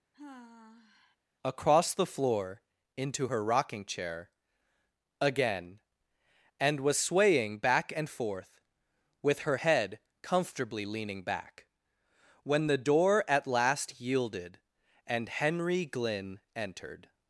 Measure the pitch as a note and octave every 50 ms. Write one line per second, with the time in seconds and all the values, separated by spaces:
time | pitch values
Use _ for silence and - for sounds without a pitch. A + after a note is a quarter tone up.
0 | _ _ _ _ D4 C#4+ C4 B3 A#3+ A#3 A#3 A3+ A3+ A3 A3+ A#3 A3+ G#3+ _ _
1 | _ _ _ _ _ _ _ _ - C3 - - - D#3+ D3 E3 F3+ - - -
2 | F3+ - - - C3+ B2+ A2+ G2+ F#2+ F#2 G2 - _ _ _ _ _ _ _ -
3 | C3+ C#3+ B2+ - C3+ A#2 C3 A2 G#2 G#2+ A#2 C3 C#3+ - - G#2 G2 - - -
4 | F2+ E2+ E2 E2 F2 _ _ _ _ _ _ _ _ _ _ _ _ _ _ _
5 | _ _ _ _ C#3+ C#3+ B2+ C3+ C3 A2+ G2+ F#2 F2 F2 G2 G#2+ _ _ _ _
6 | _ _ _ _ _ _ _ _ _ _ _ _ C#3 C#3+ D3+ C#3 C3+ D3 C#3 -
7 | - - E3+ F#3 G#3 G#3 E3+ C3 A2 G#2 G#2+ G#2 - B2+ B2+ D3+ - - - D#3
8 | D#3 - - - B2 G#2+ G2 F#2 F#2+ _ _ _ _ _ _ _ _ _ _ _
9 | _ _ _ _ - C#3+ C#3+ - - D#3 C#3 B2 - E3 D#3 C3 G#2+ F#2+ G#2 -
10 | _ _ _ _ - - F#3 F3+ F3 - - - C3 G#2+ A2+ G#2+ G2+ G2+ G#2+ A2
11 | A2 G#2 F#2+ G2 F#2 G#2 G2 E2+ - - _ - _ _ _ _ _ _ _ _
12 | _ _ _ _ _ _ _ _ _ C3+ D3 D3+ D#3 D3+ C#3+ C3+ A#2 C#3+ C#3+ D#3+
13 | F3+ F#3+ G3+ G#3+ - - C#3 C#3+ - C3+ B2+ A#2+ A#2+ B2+ C#3+ - - - - -
14 | B2 B2 C3 C3 B2 A2 G2 F#2+ F2 F2 F#2 _ _ _ _ _ _ _ _ _
15 | _ - A#2+ A#2 A#2 - - - D3+ D3+ E3+ E3+ E3+ F3 F3+ F#3 F3 C#3 - B2+
16 | A#2+ A2+ G#2+ G2 F#2+ F#2+ F#2+ G2 _ _ _ A#2 G#2+ F#2+ F2 - - - D#2+ E2+
17 | F#2 _ _ _ _